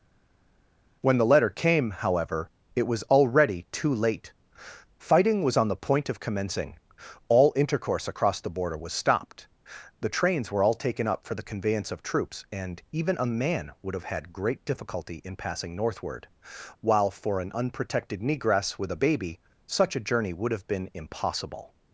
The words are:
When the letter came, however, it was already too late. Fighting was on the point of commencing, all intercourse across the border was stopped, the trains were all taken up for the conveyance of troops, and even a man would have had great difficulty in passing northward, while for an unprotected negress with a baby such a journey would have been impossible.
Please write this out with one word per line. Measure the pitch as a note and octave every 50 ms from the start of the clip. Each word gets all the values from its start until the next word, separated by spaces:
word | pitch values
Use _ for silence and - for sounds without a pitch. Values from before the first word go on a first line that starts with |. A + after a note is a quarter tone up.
| _ _ _ _ _ _ _ _ _ _ _ _ _ _ _ _ _ _ _ _
When | - C3 C3
the | A#2+ A2+
letter | A2+ C#3 D3+ A#2+
came, | G#2 - - - E3+ E3+ D#3 B2+ A2
however, | F#2+ - - G2+ F2+ E2+ E2 - E2+ D#2+ E2 - _ _ _ _ -
it | B2
was | A#2 A#2+ A#2 G#2 -
already | _ C#3 C#3 C#3+ A#2+ A#2+ D3+ D3+ A#2+ F#2+ F2 - _
too | - - - D3+ C3+
late. | G#2+ A2 A2+ A2 F#2 - - _ _ _ _ _ - - - - - - _ _
Fighting | _ - - D#3+ E3+ F#3 A3 A3 G3+ E3+
was | C3 A#2
on | C3 A2+ G#2+
the | F#2+
point | - - - C#3 D3 C#3+ -
of | A#2 -
commencing, | - B2 G#2 G2 G2+ F#2+ - G#2 D#2+ D#2 D#2 - _ _ _ - - - - - _ _
all | A#2 A#2+ C#3+ D3+ -
intercourse | C3+ D3 - D3+ C3 - - F#2+ F2 -
across | - F2+ - A#2 G2+ F#2+ -
the | - -
border | E2 F#2 F2+ E2+ D#2+
was | D#2 E2 D#2+
stopped, | - - - C#3 B2 E2+ - _ - - - _ _ _ _ - - - - - _ _
the | - G#2
trains | - - - F#3 F#3 D3+ A2 -
were | G#2 G2+
all | G2 G#2+ A#2
taken | - - B2+ A2+ - A2+
up | A2 F2+ - _
for | - A2
the | F2+ -
conveyance | - G#2+ G2 F2+ A2 A2 G#2+ G2 -
of | G2 -
troops, | - - - D3+ F#2 - - - - _
and | G#2 G2 F#2+ F#2 F2 - - _
even | - D#3 D#3+ F3 F3+
a | - B2+
man | B2 A#2 A2+ B2+ D#3 F3 A2+ D2+ C#2+ - _
would | - F#2+ F#2
have | F2+ - -
had | G2 D#2+ D2 F2+ E2
great | F#2+ F#2 A2+ C3+ - _
difficulty | - C3+ - A2+ - - F2+ E2 - E2+ D2+ _
in | F#2 F#2
passing | - - G2 F2 - - E2+ E2+
northward, | F#2+ A2 A#2 G#2 - - D#2 C2 A#1 - _ _ _ _ - - - - - - _
while | - A2 A2 G#2+ G2+ G2+
for | - - - G#2+ G2+ F#2
an | F2+ F#2+ -
unprotected | A#2 B2 B2 - - A#2+ - - B2 - _ - F#2
negress | G#2 C3+ D#3 C3+ A2+ A2 G2+ G2 G2+ - -
with | - G2 E2+
a | F2 D#2+
baby | A#2+ D3+ D#3+ A2+ G2 E2 E2 _ _ _ _ _ _
such | - - - F#3+ F3 -
a | C3+ G#2
journey | - B2 A#2 A2 F#2+ E2+
would | E2 G#2+ A#2+
have | A#2 G2+ -
been | - G#2 F#2+ F#2 - _
impossible. | E2+ D#2 - - - - F2+ - - - C#2 - - - - _ _ _ _